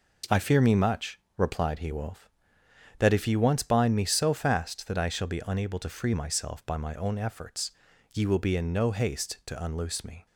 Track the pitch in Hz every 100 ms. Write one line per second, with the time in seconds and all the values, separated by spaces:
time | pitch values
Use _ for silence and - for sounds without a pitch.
0 | _ _ - 101 - 143 123 101 101 113
1 | - - _ - 90 - 82 76 82 76
2 | 76 92 _ _ _ _ _ _ - -
3 | 107 104 - 107 120 143 - 117 117 107
4 | 98 - 151 147 143 95 82 - - 92
5 | 85 - 90 90 - 95 101 92 - -
6 | 120 98 76 - - - - 80 78 76
7 | 101 104 110 - - - - _ _ _
8 | _ - 101 95 95 90 82 90 117 101
9 | 113 69 - - - - 85 80 85 -
10 | - 82 _